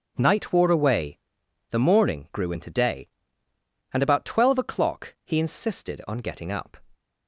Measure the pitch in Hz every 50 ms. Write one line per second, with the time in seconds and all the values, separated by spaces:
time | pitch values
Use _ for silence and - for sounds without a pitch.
0 | _ _ _ - 120 147 202 208 - - - 175 180 170 175 156 147 139 120 90
1 | 76 73 - _ _ _ _ _ _ _ _ _ _ _ - 113 123 160 196 220
2 | 208 123 80 71 69 _ - 104 92 87 87 85 - 85 80 123 120 120 80 67
3 | 65 _ _ _ _ _ _ _ _ _ _ _ _ _ _ _ _ _ - 131
4 | 135 135 143 - _ - - - 240 262 269 254 247 - - - 156 95 - -
5 | - - _ _ _ - 156 156 160 156 - - - 226 190 - - - 76 -
6 | - - 110 120 117 87 80 - 85 87 101 90 - _ - - - - - _
7 | _ _ _ _ _